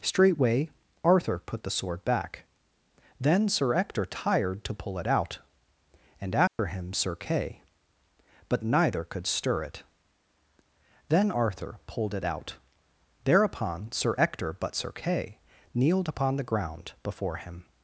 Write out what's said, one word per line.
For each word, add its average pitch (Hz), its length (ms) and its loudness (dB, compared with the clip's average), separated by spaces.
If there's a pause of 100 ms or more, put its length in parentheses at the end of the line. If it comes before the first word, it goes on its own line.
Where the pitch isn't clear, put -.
Straightway 147 680 4 (340)
Arthur 165 360 4
put - 240 -8
the - 60 -6
sword 90 360 -4
back. - 400 -2 (760)
Then 180 280 2
Sir 127 260 0
Ector 131 320 0
tired 107 580 -2
to 113 100 -6
pull 98 240 -6
it 87 80 -6
out, 113 340 0 (800)
and 95 140 -4
after 120 320 2
him 90 280 -6
Sir 87 220 -2
Kay; - 460 -4 (840)
but 117 160 0
neither 113 400 2
could 90 220 -8
stir 98 360 -2
it. - 220 -12 (1300)
Then 190 220 4
Arthur 110 580 0
pulled 107 260 -2
it 98 100 -2
out. 80 340 -4 (680)
Thereupon, 117 680 2
Sir - 260 0
Ector 92 360 0
but - 220 -6
Sir 85 160 -6
Kay 143 480 -4 (340)
kneeled 170 340 2
upon 135 300 -2
the 135 60 -4
ground 87 500 -4 (100)
before 95 340 -4
him. 87 280 -12 (180)